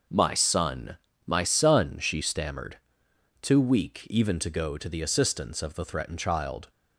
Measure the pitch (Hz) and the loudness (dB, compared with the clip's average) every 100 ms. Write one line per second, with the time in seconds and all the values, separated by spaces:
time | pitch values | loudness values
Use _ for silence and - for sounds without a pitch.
0 | _ 92 85 - - 92 80 64 57 - | _ 2 2 2 2 2 0 -4 -10 -16
1 | _ _ - 87 90 - 156 147 73 78 | _ _ -2 0 2 4 6 6 2 -4
2 | - 80 - - 76 69 - - _ _ | -4 -2 -4 -4 -6 -8 -12 -14 _ _
3 | _ _ _ _ - 139 127 123 76 - | _ _ _ _ 4 4 6 2 2 -10
4 | - 113 104 85 82 80 78 76 85 80 | -2 2 2 0 -2 -2 -4 -6 -8 -6
5 | 80 - 135 - 62 - 78 80 80 78 | -2 2 2 0 -8 -8 -8 -6 -6 -6
6 | - 82 92 80 69 64 - _ _ | -6 -4 -2 -2 -2 -8 -14 _ _